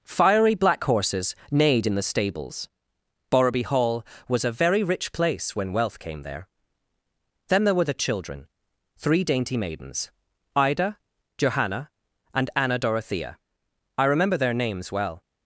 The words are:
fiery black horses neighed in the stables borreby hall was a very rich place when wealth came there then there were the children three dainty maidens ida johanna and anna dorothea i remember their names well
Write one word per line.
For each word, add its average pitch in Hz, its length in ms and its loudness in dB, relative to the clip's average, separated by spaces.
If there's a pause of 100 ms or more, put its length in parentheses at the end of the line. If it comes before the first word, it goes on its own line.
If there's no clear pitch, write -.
fiery 214 520 4
black 185 280 2
horses 101 520 0 (160)
neighed 143 360 4
in 104 80 0
the 98 60 0
stables 95 680 -4 (600)
borreby 127 340 2
hall 117 420 0 (220)
was 123 160 0
a 120 80 0
very 175 320 2
rich 180 280 -4
place 165 440 -2
when 95 180 -4
wealth 110 260 -2
came 78 240 -10
there 71 240 -10 (1000)
then 196 160 2
there 208 120 2
were 175 100 2
the 147 80 -2
children 78 540 -6 (500)
three 165 260 2
dainty 127 340 -2
maidens 78 540 -8 (440)
ida 143 420 2 (400)
johanna 120 520 -2 (440)
and 131 220 -2
anna 127 220 0
dorothea 110 600 -4 (600)
i 135 80 2
remember 165 320 2
their 127 160 0
names 110 380 -4
well 98 320 -4 (220)